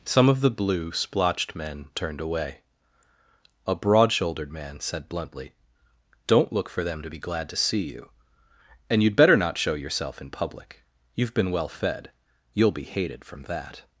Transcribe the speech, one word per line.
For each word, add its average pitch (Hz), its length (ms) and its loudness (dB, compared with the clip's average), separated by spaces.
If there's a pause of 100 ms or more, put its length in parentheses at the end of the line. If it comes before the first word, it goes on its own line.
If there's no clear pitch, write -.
Some 131 260 6
of 131 120 4
the 135 100 4
blue 95 400 -2
splotched - 640 -2
men 76 300 -8 (100)
turned 78 240 -6
away. 80 380 -4 (1080)
A 95 80 0
broad 107 360 4
shouldered 76 400 -4
man 71 280 -10
said 80 280 -8
bluntly, 73 460 -8 (720)
"Don't - 240 6
look 101 180 -2
for - 140 -4
them 82 200 -4
to 80 60 -10
be 78 120 -12
glad 80 300 -6
to - 60 -10
see - 260 -2
you. 62 280 -10 (760)
And 110 140 4
you'd 107 140 4
better 135 200 8
not 87 220 0
show 82 160 0
yourself 71 480 -6
in 71 80 -12
public. - 560 -8 (300)
You've 120 200 -2
been 95 160 2
well 82 180 -2
fed. - 420 -6 (420)
You'll 107 180 4
be 73 140 -8
hated 76 400 -6
from - 200 -16
that." 76 380 -10 (180)